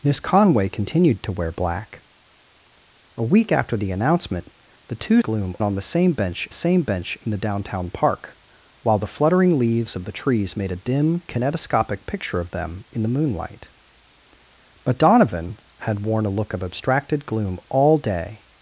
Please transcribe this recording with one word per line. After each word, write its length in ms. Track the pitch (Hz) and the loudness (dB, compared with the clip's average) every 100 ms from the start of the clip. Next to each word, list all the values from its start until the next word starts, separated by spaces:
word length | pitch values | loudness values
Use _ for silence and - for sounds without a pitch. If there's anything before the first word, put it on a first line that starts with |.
Miss 160 | 143 139 | 2 0
Conway 480 | - 190 208 123 98 | 2 4 6 4 2
continued 520 | - 101 160 175 101 | -2 -2 4 4 2
to 80 | - | -4
wear 200 | 90 82 | -4 -4
black. 500 | - 90 87 110 - _ _ _ _ _ _ _ - _ _ _ - | -2 -2 -2 -8 -20 _ _ _ _ _ _ _ -20 _ _ _ -6
A 60 | |
week 280 | 117 202 220 | 2 2 4
after 260 | 147 120 107 | 0 0 -4
the 140 | 101 | -2
announcement 600 | 92 123 170 - 90 - - - - - | -2 0 0 0 -6 -8 -20 -20 -20 -14
the 80 | |
two 260 | 113 - 226 | -10 0 2
gloom 320 | 160 110 95 - | 2 -2 -4 -2
on 120 | 104 | -2
the 80 | 98 | 0
same 300 | - 165 180 | 0 2 2
bench 360 | 147 95 85 - | 2 -2 -4 -6
same 300 | - 165 180 | -2 2 2
bench 360 | 135 92 - - | 0 -4 -4 -8
in 80 | 117 | -6
the 80 | 101 | -4
downtown 500 | 107 101 98 95 90 | -4 -4 -6 -6 -6
park, 480 | - 147 98 - - - - - - | 0 0 0 -10 -20 -20 -20 -20 -4
while 160 | 120 107 | 0 2
the 80 | 101 | 0
fluttering 520 | - 151 180 185 151 | 0 2 4 4 4
leaves 380 | 117 117 113 92 | 2 2 0 -4
of 80 | |
the 80 | 90 | -6
trees 440 | - - 117 98 - | -4 0 0 0 -4
made 160 | 98 | -4
a 140 | 92 - | -4 -2
dim 360 | 135 151 170 - | 0 2 0 -4
kinetoscopic 760 | 120 127 165 - 117 - 101 | -4 -2 -2 0 0 0 -4
picture 360 | - 196 - 90 | -6 -8 -4 -4
of 100 | 87 | -4
them 340 | 90 82 90 - | -6 -6 -8 -8
in 100 | 117 | -4
the 60 | 110 | -2
moonlight. 600 | 131 156 87 80 - - - - - _ - _ - - - - - | 0 0 -2 -6 -12 -20 -20 -20 -20 _ -20 _ -20 -20 -20 -20 -6
But 140 | - 123 | -4 2
Donovan 600 | 160 240 175 85 85 104 - - | 6 6 4 0 -6 -10 -18 -10
had 260 | - 101 | -4 -2
worn 220 | 107 110 104 | 0 0 0
a 80 | |
look 180 | 98 107 | -2 -2
of 100 | 98 | -4
abstracted 640 | 90 - - 131 - 147 - | -6 -4 0 0 0 -4 -2
gloom 320 | 110 101 90 - | -4 -2 -6 -2
all 280 | 135 143 156 | 2 4 4
day. 460 | 123 90 82 110 - _ | 2 -4 -6 -12 -20 _